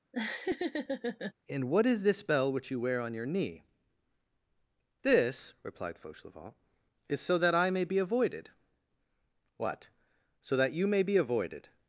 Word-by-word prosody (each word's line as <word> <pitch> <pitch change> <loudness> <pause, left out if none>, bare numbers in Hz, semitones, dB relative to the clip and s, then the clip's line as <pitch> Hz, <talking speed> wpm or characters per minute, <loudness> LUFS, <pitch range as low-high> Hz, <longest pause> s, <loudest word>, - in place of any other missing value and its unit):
"And 130 -2 -3
what 210 - +5
is 235 -5 +3
this 200 -1 +3
bell 140 -8 +2
which 135 0 -5
you 125 -3 -3
wear 125 0 0
on 115 -1 -5
your 115 +2 -6
knee?" 150 - -3 1.4
"This," - - +3
replied - - -9
Fauchelevent, - - -16 0.5
"is 140 -1 -2
so 180 - +2
that 175 0 +4
I 180 +2 +5
may 185 -1 +1
be 190 +2 0
avoided." 230 +6 0 1.1
"What! - - -5 0.5
so 135 - -2
that 130 +1 +3
you 180 +5 0
may 200 -1 +4
be 200 +1 +2
avoided?" 125 -9 -1
170 Hz, 140 wpm, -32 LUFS, 130-195 Hz, 1.4 s, what